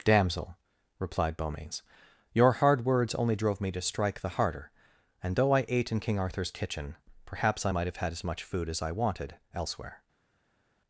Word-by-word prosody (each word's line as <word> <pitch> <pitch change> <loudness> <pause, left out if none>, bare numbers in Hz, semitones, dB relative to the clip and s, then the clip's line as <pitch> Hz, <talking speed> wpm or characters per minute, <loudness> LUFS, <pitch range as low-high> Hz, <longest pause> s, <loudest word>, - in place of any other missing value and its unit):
"Damsel," 90 -5 +4 0.4
replied 80 0 -2
Beaumains, 80 -1 -6 0.5
"your 125 +3 +8
hard 140 -2 +5
words 125 -3 +3
only 115 -2 +2
drove 105 -2 0
me 95 -1 -1
to 90 0 -5
strike 100 +2 0
the - - -5
harder, - - -1 0.5
and 90 0 -3
though 135 +2 +5
I 135 -2 +5
ate 125 -1 0
in 110 - +1
King 110 -2 -1
Arthur's 95 -1 -2
kitchen, 70 -2 -6 0.3
perhaps 110 +1 0
I 100 - +2
might 90 -1 0
have 90 - -8
had 85 -2 -2
as 85 - -7
much - - -4
food 85 -3 -4
as 80 +1 -1
I 80 0 -3
wanted 110 -4 -2 0.2
elsewhere. - - -6
100 Hz, 180 wpm, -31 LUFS, 85-115 Hz, 0.5 s, your